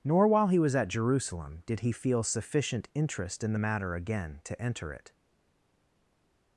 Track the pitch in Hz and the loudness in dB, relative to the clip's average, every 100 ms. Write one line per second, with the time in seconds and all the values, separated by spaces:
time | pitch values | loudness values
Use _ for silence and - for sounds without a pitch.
0 | 135 175 214 214 208 180 156 131 98 113 | 2 4 6 6 6 4 4 2 0 0
1 | 113 135 - 85 73 80 - 110 120 113 | 2 2 0 -8 -10 -12 -4 -2 -2 -2
2 | 131 120 110 113 - 151 - 117 - 147 | 0 0 0 -4 -2 -2 0 -4 -4 -4
3 | 151 - 92 - 107 107 107 107 95 87 | -2 -2 -6 -4 -2 0 0 -2 -2 -4
4 | 90 107 82 73 - - 120 117 80 67 | -4 -4 -4 -10 -12 -6 -4 -4 -8 -10
5 | - _ _ _ _ _ _ _ _ _ | -16 _ _ _ _ _ _ _ _ _
6 | _ _ _ _ _ | _ _ _ _ _